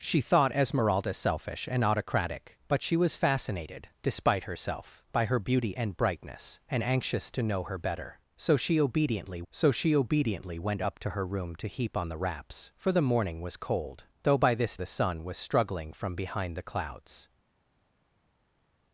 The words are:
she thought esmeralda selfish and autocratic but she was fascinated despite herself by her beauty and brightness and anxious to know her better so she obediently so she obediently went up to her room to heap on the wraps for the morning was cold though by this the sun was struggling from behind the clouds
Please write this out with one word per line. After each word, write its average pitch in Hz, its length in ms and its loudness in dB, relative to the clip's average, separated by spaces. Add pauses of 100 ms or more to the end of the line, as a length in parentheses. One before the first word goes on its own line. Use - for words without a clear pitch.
she - 160 2
thought 139 360 4
esmeralda 110 580 2
selfish - 540 -2
and 123 160 2
autocratic 104 720 0 (100)
but 143 140 0
she - 160 2
was 170 180 4
fascinated 131 760 -2 (120)
despite 110 440 2
herself - 680 -6
by 117 140 2
her 123 120 2
beauty 117 400 0
and 110 180 -2
brightness - 720 -2
and 123 140 -2
anxious 127 480 0
to - 140 -2
know 101 220 0
her 95 120 -4
better 87 420 -6 (160)
so - 220 4
she 156 240 2
obediently 120 680 0
so - 220 4
she 151 240 2
obediently 113 640 0
went 101 200 -2
up - 200 -2
to 101 100 -2
her 95 160 -2
room 90 300 -4
to - 100 -8
heap 110 320 -4
on 85 120 -2
the 80 80 -6
wraps 82 580 -6
for - 160 0
the 175 100 4
morning 107 400 2
was 87 140 -6
cold 76 480 -4 (180)
though 143 160 6
by 127 160 6
this 113 240 0
the 90 140 -4
sun 87 320 0
was 87 140 -6
struggling 95 560 0
from 90 220 -6
behind 90 420 -4
the 90 80 -8
clouds - 640 -8 (1600)